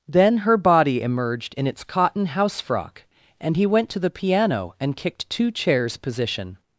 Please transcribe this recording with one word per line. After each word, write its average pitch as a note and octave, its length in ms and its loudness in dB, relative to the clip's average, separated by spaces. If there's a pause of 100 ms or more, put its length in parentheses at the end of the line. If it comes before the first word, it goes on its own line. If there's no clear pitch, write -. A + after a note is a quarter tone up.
Then G3 320 4
her A3 180 2
body D#3+ 440 4
emerged A#2+ 540 -4
in C#3 100 -2
its - 180 -6
cotton F#3+ 420 0
house G3 340 -2
frock, - 440 -6 (360)
and D#3+ 160 -2
he G3+ 100 2
went A3 240 2
to G3 100 -6
the F3 100 0
piano F#3 720 -2
and C#3 160 -2
kicked - 340 -8
two A#3 220 -2
chairs B2 460 0
position. A2 600 -6 (200)